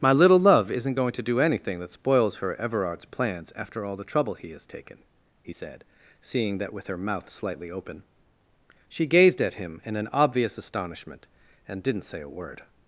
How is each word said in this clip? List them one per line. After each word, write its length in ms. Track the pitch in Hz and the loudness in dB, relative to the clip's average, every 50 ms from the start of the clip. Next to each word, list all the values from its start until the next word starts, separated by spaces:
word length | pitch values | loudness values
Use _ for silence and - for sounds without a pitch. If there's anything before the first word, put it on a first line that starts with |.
My 100 | 139 131 | 6 6
little 280 | 135 139 170 180 185 180 | 6 8 8 8 8 8
love 300 | 180 202 175 117 95 98 | 8 8 6 6 4 0
isn't 260 | - 123 117 135 | -4 -4 -4 -2
going 200 | 127 135 127 123 | -2 0 0 0
to 100 | 120 - | -2 -4
do 180 | 120 120 120 123 | -2 0 0 2
anything 400 | 147 165 135 - - 107 90 87 | 2 2 0 -2 -2 -6 -6 -6
that 100 | 90 87 | -8 -10
spoils 460 | - - _ 131 135 127 117 104 - | -12 -6 _ 2 4 4 4 2 0
her 180 | - 98 92 85 | -2 -4 -4 -4
Everard's 500 | - 107 117 113 107 95 87 85 - - | -4 -6 -4 -2 -2 -2 -2 -4 -8 -12
plans 480 | _ - - 127 110 92 87 80 - - | _ -6 -4 -2 -2 -2 -6 -10 -12 -10
after 300 | 107 101 - - 113 101 | -12 -12 -8 -8 -8 -6
all 120 | 101 98 | -6 -8
the 80 | 95 98 | -8 -10
trouble 300 | - - 151 135 113 90 | -2 -2 0 0 0 -4
he 160 | - - 82 | -8 -10 -14
has 140 | 80 76 - | -14 -14 -16
taken?' 340 | - - - - - - _ _ _ _ _ _ _ _ _ | -14 -16 -16 -14 -16 -20 _ _ _ _ _ _ _ _ _
he 100 | _ 110 | _ -14
said, 340 | - - - 78 67 - - _ _ _ _ _ _ _ | -12 -12 -12 -14 -14 -18 -20 _ _ _ _ _ _ _
seeing 380 | - - - 127 113 104 101 92 | -16 -4 -2 -2 -2 0 -2 -4
that 140 | 101 92 | -6 -6
with 140 | 101 98 - | -8 -10 -8
her 120 | - 95 90 | -8 -8 -6
mouth 320 | 95 104 104 90 - - | -4 -4 -4 -6 -6 -12
slightly 420 | - - - 98 85 69 85 85 | -12 -6 -6 -6 -6 -6 -10 -10
open 320 | 87 95 - - 80 82 - _ _ _ _ _ _ _ _ _ _ _ _ _ _ _ _ _ - | -10 -10 -10 -12 -16 -16 -18 _ _ _ _ _ _ _ _ _ _ _ _ _ _ _ _ _ -4
she 120 | - 165 | -4 0
gazed 360 | 135 165 175 185 185 - - | 4 6 8 8 8 6 4
at 120 | 120 95 - | -2 -2 -2
him 280 | - 95 85 80 - - | -6 -8 -8 -10 -10 -8
in 120 | 113 107 | -6 -4
an 120 | 107 107 110 | -4 -4 -2
obvious 440 | - 139 147 139 123 127 120 107 - | 2 2 2 4 4 0 0 0 -2
astonishment 720 | - - - - 101 90 87 82 - - 78 69 67 - _ _ _ _ _ _ _ _ | -8 -12 -6 -6 -6 -6 -6 -10 -12 -14 -16 -16 -18 -20 _ _ _ _ _ _ _ _
and 160 | - 101 95 | -10 -10 -4
didn't 200 | 90 135 117 98 | -2 -2 -2 -2
say 180 | - - - 82 | -6 -8 -12 -12
a 80 | 73 71 | -12 -10
word. 340 | 73 90 90 76 64 - - _ _ _ _ | -10 -10 -12 -12 -12 -16 -20 _ _ _ _